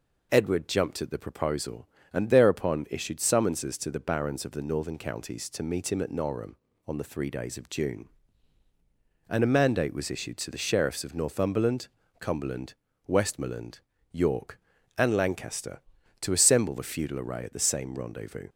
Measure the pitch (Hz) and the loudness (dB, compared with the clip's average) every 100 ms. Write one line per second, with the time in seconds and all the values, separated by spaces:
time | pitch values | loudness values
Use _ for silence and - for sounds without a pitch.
0 | _ _ _ 123 98 90 - 98 85 - | _ _ _ 4 6 0 2 0 0 -2
1 | 78 76 - - 78 73 - 57 - _ | -6 -6 -8 -4 -2 0 -4 -10 -16 _
2 | _ 90 107 131 113 92 90 78 73 - | _ -4 6 8 8 6 0 0 -2 -6
3 | - 78 - 117 104 80 69 - - 73 | -6 -2 2 4 2 0 -4 -6 -6 -4
4 | - 78 73 67 71 73 71 78 80 78 | -2 0 0 -4 -6 -6 -2 -2 -2 -6
5 | 76 57 - 58 - - 80 87 - 95 | -6 -8 -8 -10 -8 -6 -2 -2 -2 -2
6 | 87 80 76 64 50 - _ _ - 76 | -2 -2 -2 -4 -10 -16 _ _ -8 -6
7 | 69 - 71 65 60 - 62 - 73 53 | -6 -4 -4 -4 -6 -8 -8 -2 -2 -2
8 | - _ _ _ _ _ _ _ _ _ | -14 _ _ _ _ _ _ _ _ _
9 | _ _ - 113 120 139 135 104 73 69 | _ _ -2 2 6 6 6 4 0 -2
10 | - - - - - - - 104 73 - | -6 -6 -6 -8 -8 -6 0 2 2 0
11 | 71 78 78 - 95 101 117 123 - _ | -6 -4 -4 0 0 2 2 0 -8 _
12 | _ _ - 80 69 62 65 - _ _ | _ _ -4 -2 -2 -6 -10 -14 _ _
13 | - 95 98 - 64 60 58 - _ _ | 2 2 2 -4 -6 -6 -10 -16 _ _
14 | _ 82 85 64 - - _ _ _ - | _ 2 2 2 -6 -20 _ _ _ 0
15 | 123 104 95 87 - - - - - _ | 2 4 2 -2 -6 -8 -10 -14 -20 _
16 | _ _ - 90 - 127 95 65 - - | _ _ -2 4 6 6 4 -4 -8 -4
17 | 73 69 62 62 58 - - 71 65 65 | -4 -4 -6 -8 -8 -2 -2 -2 -6 -8
18 | 58 55 53 50 50 | -8 -10 -10 -12 -12